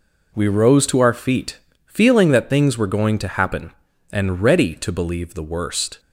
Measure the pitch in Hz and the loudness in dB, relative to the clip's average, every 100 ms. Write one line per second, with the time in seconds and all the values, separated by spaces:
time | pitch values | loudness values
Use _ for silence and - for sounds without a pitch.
0 | _ _ _ - 104 101 117 139 135 131 | _ _ _ -2 -2 4 4 4 4 2
1 | 120 113 - 123 - - _ _ _ - | 2 0 -4 -4 -6 -18 _ _ _ 2
2 | 226 233 175 123 - 139 143 117 101 104 | 4 4 4 2 2 0 2 0 -4 -2
3 | 107 107 98 - 92 80 80 _ _ _ | -2 -2 -6 -4 -4 -4 -10 _ _ _
4 | _ 104 98 87 110 180 92 78 - 90 | _ -6 -4 0 2 2 0 -4 -8 -6
5 | 85 87 85 87 78 85 85 - - - | -6 -6 -8 -12 -10 -8 -8 -8 -10 -12
6 | _ | _